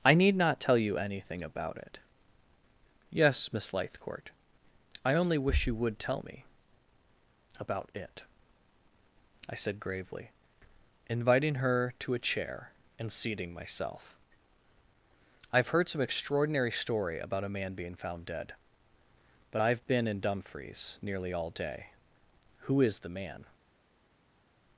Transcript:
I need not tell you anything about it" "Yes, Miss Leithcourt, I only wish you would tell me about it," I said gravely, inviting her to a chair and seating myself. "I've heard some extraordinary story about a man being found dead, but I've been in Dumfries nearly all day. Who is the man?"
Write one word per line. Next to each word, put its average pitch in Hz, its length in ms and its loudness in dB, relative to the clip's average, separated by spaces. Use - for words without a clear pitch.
I 143 120 10
need 190 200 8
not 170 240 4
tell 123 200 6
you 104 180 2
anything 98 460 -4
about 80 340 -6
it" - 220 -16
"Yes, 151 420 2
Miss 107 180 -2
Leithcourt, - 600 -6
I 131 80 4
only 170 240 4
wish 135 300 4
you 120 80 2
would 113 240 0
tell - 260 -4
me - 200 -16
about - 340 -6
it," - 300 -12
I - 60 -8
said 107 260 -4
gravely, 95 520 -8
inviting 123 480 4
her 123 440 0
to 123 160 -2
a 120 100 -6
chair - 460 -4
and 113 160 -6
seating 98 400 -4
myself. - 640 -6
"I've 123 160 4
heard 170 180 2
some 147 140 -2
extraordinary 143 680 0
story 95 480 -2
about 98 240 -4
a 98 120 -4
man 95 200 -4
being 90 200 -8
found 87 300 -8
dead, - 280 -8
but 110 100 0
I've 113 300 2
been 120 180 2
in 101 140 0
Dumfries - 840 -6
nearly 92 300 -4
all 82 180 -4
day. 80 380 -6
Who 139 140 2
is 113 200 4
the 90 80 -12
man?" 90 400 -10